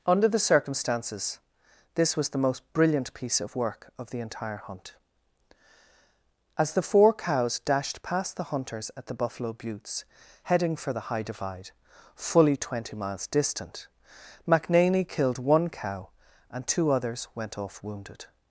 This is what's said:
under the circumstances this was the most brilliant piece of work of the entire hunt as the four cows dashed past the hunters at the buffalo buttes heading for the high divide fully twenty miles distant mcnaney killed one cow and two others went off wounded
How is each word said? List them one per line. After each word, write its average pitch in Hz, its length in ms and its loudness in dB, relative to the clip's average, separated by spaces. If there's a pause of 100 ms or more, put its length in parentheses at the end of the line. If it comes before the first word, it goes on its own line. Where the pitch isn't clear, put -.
under 196 200 6
the 208 120 2
circumstances 131 960 0 (560)
this 160 240 0
was 147 120 -2
the 139 100 -4
most 131 240 0 (100)
brilliant 160 400 2
piece - 260 -4
of 107 160 -6
work 117 440 -4
of 123 100 -10
the 127 100 -8
entire 110 380 -8
hunt - 380 -14 (1600)
as 156 160 0
the 185 80 2
four 208 320 8
cows 131 460 0
dashed - 420 -2
past 185 340 -4
the 175 100 -6
hunters 127 520 -6
at 131 80 -14
the - 80 -8
buffalo 117 400 -4
buttes 113 500 -10 (400)
heading 170 320 0
for 147 160 -6
the 113 160 -6
high 113 160 -2
divide 95 460 -8 (460)
fully 151 420 4
twenty - 380 -8
miles 98 320 -6
distant - 640 -2 (580)
mcnaney 175 600 4
killed 127 300 0
one 156 320 4
cow 98 400 -8 (400)
and 127 160 -8
two 160 240 2
others 123 460 -2
went 110 240 -8
off 101 240 -8
wounded 104 420 -12 (240)